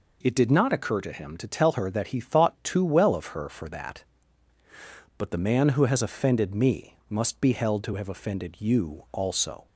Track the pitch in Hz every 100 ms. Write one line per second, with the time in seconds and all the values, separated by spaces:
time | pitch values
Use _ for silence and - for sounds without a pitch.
0 | _ _ 131 123 113 151 254 147 - 104
1 | 85 - 73 82 - - 160 143 95 104
2 | 95 127 - 156 165 _ - 185 180 151
3 | 196 87 - - 73 - 78 80 - -
4 | _ _ _ _ _ _ _ - - -
5 | _ _ 101 87 98 123 143 135 131 135
6 | 107 - 135 120 98 101 131 98 - _
7 | _ 104 117 - 135 113 113 107 104 98
8 | 98 92 110 98 87 85 107 123 80 76
9 | - - 95 - - 50 _